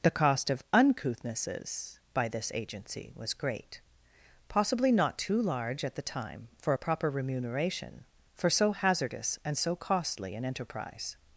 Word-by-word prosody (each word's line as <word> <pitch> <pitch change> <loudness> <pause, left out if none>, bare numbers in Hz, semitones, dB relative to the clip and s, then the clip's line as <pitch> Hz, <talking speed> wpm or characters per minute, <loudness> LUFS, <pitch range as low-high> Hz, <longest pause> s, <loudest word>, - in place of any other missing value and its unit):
The 170 - +7
cost 140 -5 +4
of 135 -1 -1
uncouthnesses 130 - +2 0.2
by 130 -3 +2
this 115 -1 -4
agency 105 - -7
was - - -3
great, - - -6 0.7
possibly 245 +6 +3
not 210 -6 +3
too 205 +3 +1
large 135 - -1
at 140 - -3
the - - -6
time 115 -2 -7
for 150 - +1
a 135 - +3
proper 160 +1 0
remuneration 135 +4 -3 0.3
for 175 - +2
so 210 +4 +6
hazardous 185 - +1
and 150 -1 -1
so 170 0 +3
costly 155 - -2
an 125 +3 -5
enterprise. 125 - -7
140 Hz, 150 wpm, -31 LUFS, 120-185 Hz, 0.7 s, The